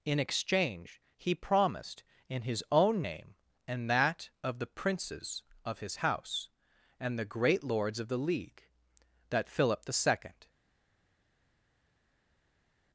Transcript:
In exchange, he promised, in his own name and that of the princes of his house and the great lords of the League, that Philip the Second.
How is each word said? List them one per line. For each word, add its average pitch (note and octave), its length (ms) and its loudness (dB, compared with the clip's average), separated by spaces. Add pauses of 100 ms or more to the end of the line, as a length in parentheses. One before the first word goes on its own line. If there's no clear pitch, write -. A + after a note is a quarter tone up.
In D3 160 0
exchange, B2+ 800 -2 (180)
he F3+ 180 0
promised, F3+ 680 0 (260)
in B2+ 140 -4
his A2+ 280 -2
own F#3+ 300 4
name E2 340 -8 (320)
and B2 240 -4
that C3+ 400 2 (140)
of B2+ 160 -4
the B2+ 60 -4
princes - 760 -6 (240)
of A2+ 140 -4
his - 180 -8
house - 520 -4 (520)
and B2 180 -2
the A2 60 -2
great B2+ 400 2
lords A2 340 0
of A#2 100 -4
the B2+ 100 0
League, C#3+ 460 -4 (680)
that A2+ 180 0
Philip A#2+ 360 2
the B2+ 80 -6
Second. - 520 0 (2500)